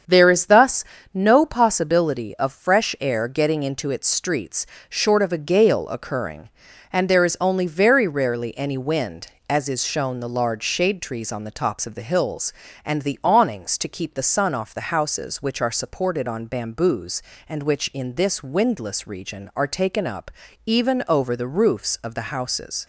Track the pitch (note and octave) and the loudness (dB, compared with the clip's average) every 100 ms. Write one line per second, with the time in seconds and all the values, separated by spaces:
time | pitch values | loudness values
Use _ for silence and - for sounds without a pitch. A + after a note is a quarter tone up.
0 | - F3+ F3+ F3+ - G#3 C4 - - - | 6 8 8 6 6 8 8 2 -10 -20
1 | - F#3+ G3+ C4 D#4 A#3+ A3+ - D3+ E3+ | -8 0 6 6 4 2 2 2 2 2
2 | D#3+ B2 A2 - C3 - - G3 A3 - | 2 -2 -6 -4 -4 -2 2 2 2 -4
3 | C#3 A#2 A#2 C3+ D3+ D#3 C#3 C3+ C#3+ B2 | -2 0 0 2 2 2 -2 -4 -4 -4
4 | - - F#3+ D3+ F2 - - - - - | -4 -4 -2 -4 -4 -10 -10 -16 -12 -4
5 | A3 G#3 F#3+ E3+ D3 F#3 A3 A2+ D#2+ B2 | 2 2 2 -2 2 6 6 4 -2 -8
6 | - C3 F#2+ D2+ A2 _ - - _ F#3 | -6 -4 -4 -8 -18 _ -20 -20 _ -2
7 | F#3+ F#3 F3 - F#3 F#3+ F3+ D#3 G#3 C4+ | 4 4 4 2 0 0 -2 2 4 4
8 | G3 C#3+ B2+ A#2+ A#2 - C#3+ C3+ C3 D#3+ | 2 0 0 -2 -6 -6 -4 -4 -2 -2
9 | A2 E2 - _ - D3 C#3 B2+ - D#3 | -2 -8 -18 _ -2 -2 -2 -4 -4 -2
10 | C3 B2+ A#2+ A#2+ A#2+ A2 - - F3+ G3 | -2 -4 -4 0 0 -2 -4 0 0 -2
11 | - A#2+ A2 G#2+ G#2+ - A#2+ G#2 A#2 G#2 | -8 -8 -6 -8 -10 -4 -4 -4 -10 -10
12 | A2 F3+ B2 E2 - - - - - D3+ | -2 0 0 -4 -10 -10 -20 -14 -6 -2
13 | C3+ - E3+ A3 F3+ G#2 F2 - - - | -2 -2 4 4 4 -2 -8 -6 -6 -6
14 | D#3+ - - - G3 B2+ G#2+ - G#2 E3 | -6 -4 -2 0 0 -2 -6 -8 -2 -2
15 | D3+ - - - C#3 - A#2 - - - | -2 -4 -8 -6 -6 -2 -4 -2 -8 -4
16 | F#3 D#3+ A#2+ A2+ A2+ B2+ A#2 A2+ F3+ A#2 | -2 -2 -4 -6 -6 -6 -6 0 0 0
17 | F2 - - - - D#3 C#3+ D3 - C#3+ | -4 -10 -12 -20 -10 -4 -2 -2 -2 -6
18 | B2+ B2 G3 - C3+ D#3 A#3+ F3 G#2+ - | -6 -2 -2 -2 -4 0 0 0 -6 -8
19 | - F#2+ G2 G2 G2 - C#3 - F#3 G#3 | -8 -10 -10 -12 -10 -4 -2 0 0 0
20 | D#3+ F#2+ - - - - - A#3 A#3+ B3+ | -4 -6 -12 -20 -20 -12 -2 0 2 0
21 | - D3+ B2+ A#2+ B2 D#3+ A3 A2 - - | 2 0 0 -4 -2 2 2 2 -4 -6
22 | A#2 A#2+ G#2+ C#3 B2+ - - - | -8 -8 -8 -6 -6 -8 -8 -10